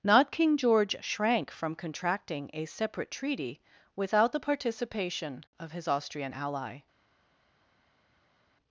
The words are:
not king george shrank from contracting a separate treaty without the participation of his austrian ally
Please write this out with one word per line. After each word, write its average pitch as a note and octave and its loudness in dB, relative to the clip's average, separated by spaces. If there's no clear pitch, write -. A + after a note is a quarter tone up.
not G#3+ 8
king D#4 4
george A3 4
shrank G#3+ 0
from D#3+ -4
contracting E3 -4
a D#3+ -6
separate - -6
treaty F#3 -6
without G#3+ 2
the D4 -2
participation G3+ -4
of D#3+ -12
his E3+ -6
austrian C#3 -2
ally C#3 -8